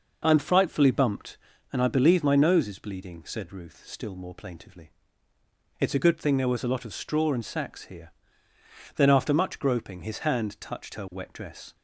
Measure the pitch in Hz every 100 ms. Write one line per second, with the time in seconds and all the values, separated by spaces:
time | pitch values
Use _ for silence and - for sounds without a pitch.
0 | _ _ 160 156 - 185 196 - 139 117
1 | 123 101 - - _ _ _ 127 123 131
2 | 139 180 147 139 156 180 107 95 104 95
3 | 90 85 - 113 87 98 82 - - -
4 | 113 92 90 87 95 82 - 87 78 _
5 | _ _ _ _ _ _ _ _ 139 143
6 | 170 170 147 135 127 123 123 127 107 -
7 | - 151 156 127 110 165 139 - - 87
8 | 85 _ _ _ _ _ _ - - -
9 | 139 139 - 151 190 - 139 123 - 92
10 | 87 104 160 123 110 - - 120 - -
11 | 98 92 - - 92 - - _